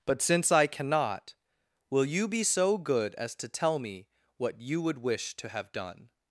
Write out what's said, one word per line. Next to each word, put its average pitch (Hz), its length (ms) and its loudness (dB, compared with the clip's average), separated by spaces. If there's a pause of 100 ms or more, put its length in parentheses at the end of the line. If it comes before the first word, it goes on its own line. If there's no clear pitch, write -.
But 131 160 0
since 175 300 4
I 151 160 6
cannot, 143 680 -2 (540)
will 135 160 4
you 175 220 0
be 220 160 -2
so 196 340 2
good 131 380 0
as 117 200 -8
to - 120 -10
tell 160 320 0
me 101 280 -10 (300)
what 117 220 -2
you 139 220 -4
would 160 160 0
wish 117 380 -2
to - 140 -12
have 107 220 -8
done? 98 400 -10 (180)